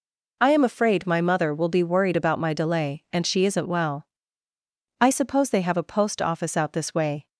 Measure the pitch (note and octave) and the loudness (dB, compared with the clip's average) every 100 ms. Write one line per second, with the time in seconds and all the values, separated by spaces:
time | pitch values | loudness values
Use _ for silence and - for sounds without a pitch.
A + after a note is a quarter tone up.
0 | _ _ _ _ B3+ D4+ B3 - A#3 F#3+ | _ _ _ _ 2 4 2 2 2 2
1 | F3 E3+ F3 F#3 D#3+ D3 E3+ F3+ F3 F3+ | 0 0 2 0 0 0 0 0 2 0
2 | F#3+ E3 E3 D#3 D#3+ D#3 D#3+ E3 D3 C#3+ | 2 0 0 -2 -2 -2 -2 -2 -4 -6
3 | _ F3+ E3+ F#3+ F#3+ G3 D#3 F3 D#3+ C#3+ | _ -4 -2 0 0 0 -4 -2 -2 -6
4 | - _ _ _ _ _ _ _ _ _ | -12 _ _ _ _ _ _ _ _ _
5 | B3+ - B3+ C4+ C#4 G3+ F3 F3 D#3+ - | 2 2 0 0 2 0 0 -2 -2 -2
6 | G#3 - - E3 E3 F3 D3+ E3 D3+ E3 | -2 -2 -4 -4 -4 -2 -2 -4 -4 -2
7 | D#3 D3 _ | -2 -4 _